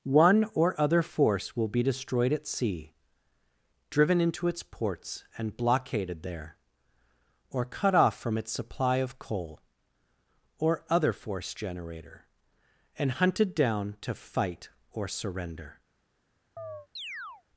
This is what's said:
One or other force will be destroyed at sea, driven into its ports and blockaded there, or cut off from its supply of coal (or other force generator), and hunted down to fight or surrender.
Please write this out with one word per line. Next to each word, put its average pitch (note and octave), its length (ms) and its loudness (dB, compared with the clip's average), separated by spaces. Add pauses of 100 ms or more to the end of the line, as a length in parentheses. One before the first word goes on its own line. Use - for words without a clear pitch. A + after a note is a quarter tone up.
One E3+ 420 6 (100)
or E3+ 260 2
other D#3+ 220 4
force A2 520 2
will A2+ 120 0
be A#2+ 160 0
destroyed B2 500 0
at D3 140 -6
sea, F2 460 -4 (960)
driven D#3 280 4
into E3+ 280 0
its F3 160 -4
ports - 600 -6 (140)
and A2 180 -4
blockaded A#2 680 0
there, E2 340 -10 (920)
or B2 140 -2
cut F#3+ 280 0
off D3 240 4
from A2+ 180 -2
its A2 160 -4
supply B2+ 460 -2
of C3 220 -4
coal E2+ 400 -6 (1000)
(or E3 320 0
other D#3 240 2
force F#2+ 400 -6
generator), E2 720 -8 (720)
and C#3 140 0
hunted F#3 420 2
down G#2+ 480 0
to A#2+ 140 -4
fight - 540 -4 (200)
or G2+ 180 -6
surrender. E2+ 680 -8 (1800)